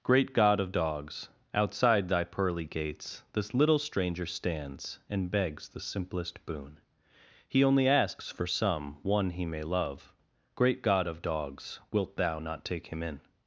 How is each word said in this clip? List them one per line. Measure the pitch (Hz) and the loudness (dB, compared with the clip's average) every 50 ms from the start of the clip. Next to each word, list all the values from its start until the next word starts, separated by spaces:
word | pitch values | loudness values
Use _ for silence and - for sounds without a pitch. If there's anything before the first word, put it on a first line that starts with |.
| _ | _
Great | - 127 135 135 - - | 6 4 4 4 2 4
God | 117 107 104 104 95 | 4 6 6 6 4
of | 98 92 | 0 0
Dogs, | 95 90 82 80 76 73 73 76 - - - - _ _ _ _ - | 0 0 0 2 0 -4 -6 -8 -12 -14 -14 -16 _ _ _ _ 0
outside | 107 107 101 - - - 120 113 104 95 90 | 0 0 0 0 2 4 4 4 4 2 2
thy | 92 87 87 | 0 0 0
pearly | - - - 95 92 87 85 82 | -2 -2 -2 0 0 0 -2 -4
gates | 76 - 80 78 76 78 - - - - - _ _ - | -4 -4 -4 -4 -4 -6 -8 -12 -14 -14 -16 _ _ -2
this | 107 101 - - | -2 -2 0 2
little | 123 147 151 156 | 2 4 4 4
stranger | 143 - - - 101 90 90 85 87 87 | 0 0 -2 -2 0 0 0 0 -2 -4
stands | - - - - 90 82 76 71 69 69 - - - - - _ | -6 -6 -4 -2 -2 -2 -2 -4 -8 -8 -10 -12 -12 -14 -16 _
and | _ 104 98 92 87 | _ -2 -2 -2 0
begs | 101 101 95 82 78 - - - | 0 0 0 0 -4 -8 -14 -12
the | _ 92 | _ -10
simplest | - - - 101 90 - - 90 87 - - - _ | -10 -6 -6 -6 -6 -4 -4 -6 -6 -6 -10 -12 _
boon. | - 80 73 69 71 76 - _ _ _ _ _ _ _ _ - - - - _ | -8 -8 -8 -8 -12 -16 -20 _ _ _ _ _ _ _ _ -20 -20 -20 -20 _
He | _ - 135 135 | _ 2 4 4
only | 135 139 135 131 | 6 6 6 6
asks | 131 139 139 107 92 - - - - | 6 6 6 4 2 -2 -10 -12 -12
for | - - 90 | -6 -6 -4
some | 87 - - 110 101 87 78 73 71 73 - - | -4 -2 0 2 2 2 0 -4 -8 -10 -6 -2
one | 95 101 104 95 92 | 0 2 2 2 0
he | 82 92 90 | -2 -2 -4
may | 82 80 78 | -2 -2 -4
love. | 78 80 90 90 85 71 69 67 - - _ _ _ _ _ _ _ _ _ | -4 -2 0 0 0 -2 -4 -10 -14 -20 _ _ _ _ _ _ _ _ _
Great | - 123 127 127 - | 0 2 2 2 0
God | - 110 98 95 90 | 2 2 2 2 2
of | 85 80 82 | -2 -4 -4
Dogs, | - 85 80 78 76 69 69 - - - - - - _ | -2 -2 0 0 -2 -4 -8 -12 -14 -14 -14 -16 -12 _
wilt | - 104 95 - - | 0 0 0 0 -2
thou | - 90 82 80 78 | 0 0 0 0 -2
not | 80 80 80 78 _ | -4 -6 -6 -6 _
take | - 90 82 - - | -6 -6 -6 -6 -8
him | 85 80 | -6 -4
in? | 82 82 73 71 _ _ _ _ _ | -4 -4 -6 -8 _ _ _ _ _